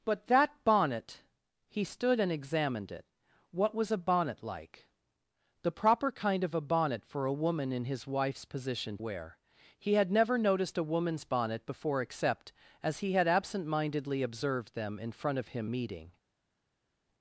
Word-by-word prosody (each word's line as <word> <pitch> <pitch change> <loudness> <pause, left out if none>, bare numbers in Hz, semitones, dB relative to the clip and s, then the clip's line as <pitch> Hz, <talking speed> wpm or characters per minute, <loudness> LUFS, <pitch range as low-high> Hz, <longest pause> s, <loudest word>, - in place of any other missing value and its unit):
But 210 -2 -1
that 290 +4 +5
bonnet! 170 - +3 0.5
He 210 - -2
stood 245 +6 +1
and 195 -4 +2
examined 140 - -2
it. - - -11 0.5
What 210 +5 +1
was 225 -1 0
a 220 - +2
bonnet 180 -3 +1
like? - - -11 0.7
The 170 - +1
proper 225 - +4
kind 195 -3 0
of 170 -2 -4
a 165 - +1
bonnet 150 -7 +1
for 140 -2 -4
a 135 - +1
woman 150 -3 -1
in 125 -1 -3
his 135 0 -5
wife's 135 0 -2
position 125 -6 -5
wear. 100 -7 -8 0.4
He 205 - +1
had 205 -3 +4
never 225 +4 +5
noticed 190 -5 +2
a - - +3
woman's 165 -1 -1
bonnet 115 -3 -2
before 140 0 -2
except 125 - -2 0.3
as 155 -2 -2
he 195 -2 -1
had 180 -2 +4
absent 190 +1 +2
mindedly 150 -3 -1
observed 125 0 -3
them 105 -2 -5
in 115 +1 -7
front 140 +4 -2
of 125 - -4
him 115 -3 -5
meeting. 100 -9 -6
155 Hz, 165 wpm, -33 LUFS, 125-195 Hz, 0.7 s, that